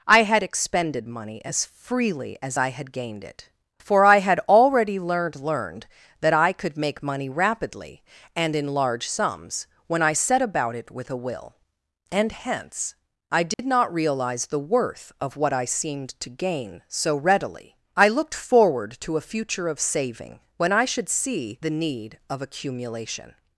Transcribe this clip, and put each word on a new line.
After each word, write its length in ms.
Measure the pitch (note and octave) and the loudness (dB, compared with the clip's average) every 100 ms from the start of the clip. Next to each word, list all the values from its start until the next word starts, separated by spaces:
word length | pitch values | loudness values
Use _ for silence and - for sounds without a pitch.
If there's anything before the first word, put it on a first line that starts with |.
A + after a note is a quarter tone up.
| - | 8
I 160 | A3 | 6
had 200 | G#3 G#3+ | 8 2
expended 640 | F#3 - - F3+ E3 C3+ A2+ | 2 -4 -2 0 0 -4 -6
money 360 | A#2 G#2+ A2 | -10 -10 -10
as 200 | - C#3 | -6 -6
freely 720 | - _ - B3 A#3 D3 A2 - | -6 _ -4 0 0 -2 -8 -8
as 160 | C3+ | -6
I 140 | C3 C3 | -2 -2
had 240 | B2+ C3 | -2 -10
gained 300 | C3 A#2+ G#2 | -8 -8 -10
it, 260 | G2 - - _ _ _ | -14 -18 -20 _ _ _
for 260 | - G3 | 2 6
I 140 | G3+ G#3 | 8 8
had 200 | F#3+ F3 | 6 2
already 580 | - G#3 C4 C4 G#3+ G3 | 8 8 8 4 0 -2
learned 360 | F3 F3 E3+ | -2 -2 -2
learned 520 | C#3+ C#3 D3 F#2+ F2+ - _ - _ | -4 -4 -2 -4 -10 -18 _ -20 _
that 120 | D#3 | 2
I 200 | D#3 E3+ | 4 2
could 240 | F#3 F3 D3 | 2 -6 -2
make 260 | D3 - | -4 -4
money 260 | C#3+ C#3 C3+ | -6 -4 -4
rapidly 760 | C3+ G3 A3 C3+ G2+ D#2 - _ - - | 0 0 0 -6 -8 -16 -18 _ -20 -10
and 200 | - E3 | -4 -2
in 140 | D3+ C#3+ | 0 -2
large 400 | C#3 C3 A#2+ - | 0 0 0 -4
sums, 580 | - F#3+ F2 E2+ - - _ _ | -2 -2 -4 -10 -12 -12 _ _
when 160 | E3 | 0
I 100 | D#3 | 2
set 280 | D3 - B3+ | 2 2 2
about 340 | B3 E3 A#2+ | 2 0 -2
it 160 | A#2 - | -4 -10
with 200 | B2 B2+ | -12 -8
a 60 | B2+ | -6
will, 380 | B2 A#2 A2+ _ _ _ _ _ _ | -6 -8 -12 _ _ _ _ _ _
and 200 | F#3+ A3 | 0 0
hence 640 | - B3+ E3 D2+ - - - _ _ _ | -4 -6 -6 -6 -10 -10 -12 _ _ _
I 120 | D#3+ | -2
did 220 | E3+ A3 | 0 -4
not 280 | C4 B3+ A#3+ | 0 2 2
realize 540 | E3 D#3 C3+ B2 B2 - | 0 0 0 -2 -4 -4
the 120 | D3 | -4
worth 520 | D3 A#3+ E3 - - _ | 0 0 0 -6 -20 _
of 180 | C#3 C#3 | -8 0
what 160 | D3 | 0
I 120 | C3 | 0
seemed 540 | B2 - D#3+ C#3 C3 - | -2 -4 -4 -6 -10 -12
to 80 | - | -14
gain 520 | B2 F#3 D#3+ G#2 F2+ _ | -6 -4 -4 -8 -14 _
so 300 | - E3 D3 | -4 -2 0
readily. 580 | D#3+ G3 A#2+ E2 - _ _ - | 2 2 0 -10 -20 _ _ 4
I 120 | G#3 | 4
looked 260 | A#3+ D#4 | 4 -4
forward 640 | - - B3 G3+ B2+ G#2 A#2+ | -8 4 6 6 2 -6 -10
to 160 | - D#3 | -4 -4
a 40 | |
future 460 | - A3 A3 - E3+ | -4 -8 -6 -6 -4
of 120 | - | -4
saving 600 | - D#3 C3 A2+ A#1+ - _ _ | -2 -2 -4 -8 -18 -20 _ _
when 140 | F3 | 2
I 140 | G3+ | 2
should 240 | B3+ - F#3+ | 0 -2 -4
see 500 | - C4+ G#3+ A2+ A2 | -4 -2 -4 -6 -6
the 100 | D#3 | -4
need 480 | D#3 D#3+ B2 G#2+ - _ | -2 -2 -4 -10 -18 _
of 120 | C3+ | -8
accumulation. 920 | C3+ - C#3+ B2 A#2+ A#2 A2 - A#2 - _ | -8 -8 -8 -8 -8 -8 -8 -10 -12 -20 _